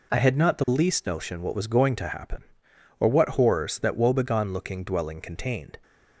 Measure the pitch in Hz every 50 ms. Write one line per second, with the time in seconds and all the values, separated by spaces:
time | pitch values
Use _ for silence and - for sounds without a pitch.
0 | _ _ 120 131 120 131 131 143 160 175 - - 135 - 123 139 165 180 - -
1 | _ 98 85 80 - - 92 85 87 90 - 104 104 110 117 120 135 139 123 -
2 | 85 87 - - - _ - - - - _ _ _ _ _ _ _ _ _ _
3 | 107 110 127 160 156 156 - - 127 117 95 80 76 - - - - 107 - -
4 | 113 123 131 131 127 127 120 110 107 98 92 92 - - 95 92 90 - 95 87
5 | 80 78 80 80 - - 85 - - 127 123 90 69 - - - _ _ _ _
6 | _ _ _ _